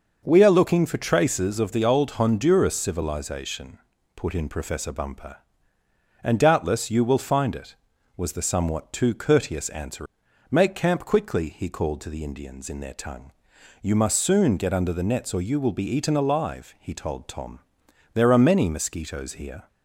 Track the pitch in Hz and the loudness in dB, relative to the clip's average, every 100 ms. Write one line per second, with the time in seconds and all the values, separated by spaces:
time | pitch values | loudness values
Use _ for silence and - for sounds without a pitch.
0 | _ _ - 170 208 180 175 175 165 - | _ _ 4 8 8 8 4 2 2 -2
1 | - 170 156 - 95 107 104 117 110 135 | 0 2 2 0 -2 0 0 2 2 2
2 | 143 - 113 107 139 190 98 - - 82 | 0 0 2 2 4 4 2 0 -4 -2
3 | 78 76 71 69 67 - 65 - _ _ | -4 -4 -8 -10 -8 -10 -14 -20 _ _
4 | _ - 82 87 76 82 - 80 - 69 | _ -8 -4 -4 -4 -6 -6 -6 -6 -8
5 | 71 65 69 - _ _ _ _ _ _ | -8 -10 -16 -20 _ _ _ _ _ _
6 | _ _ - 110 151 165 82 113 - 110 | _ _ -2 4 4 4 0 -2 0 0
7 | 117 131 - 139 135 - - - _ _ | 2 0 0 -2 0 -6 -12 -20 _ _
8 | _ - 87 - - 95 85 80 - - | _ -8 -6 -4 -2 0 0 -2 -8 0
9 | 123 107 - 147 - 78 - 76 71 - | 0 0 2 2 2 -8 -8 -10 -10 -12
10 | - _ _ _ _ 143 190 - 170 170 | -14 _ _ _ _ 2 2 2 0 0
11 | - 208 208 92 80 - 87 - 80 73 | 0 0 0 -4 -4 -6 -8 -4 -4 -4
12 | 80 78 76 69 69 67 67 73 69 - | -8 -8 -8 -10 -12 -14 -12 -10 -10 -12
13 | - 64 65 _ _ _ - _ 92 107 | -12 -14 -16 _ _ _ -20 _ 0 2
14 | 107 - - 202 170 92 92 92 90 85 | 2 0 2 4 4 2 0 0 0 -2
15 | 92 120 - 95 95 147 131 95 98 127 | -2 -2 -2 -6 -4 -2 -2 -2 -4 -2
16 | 147 151 139 151 147 65 - _ - 80 | 0 0 0 0 -4 -8 -16 _ -12 -8
17 | 80 67 - - 62 62 _ _ _ _ | -8 -8 -10 -12 -12 -14 _ _ _ _
18 | _ 113 120 123 135 196 95 78 - 82 | _ 2 6 6 6 4 2 -2 -6 -8
19 | 78 80 67 - 71 67 _ _ | -10 -10 -12 -12 -12 -14 _ _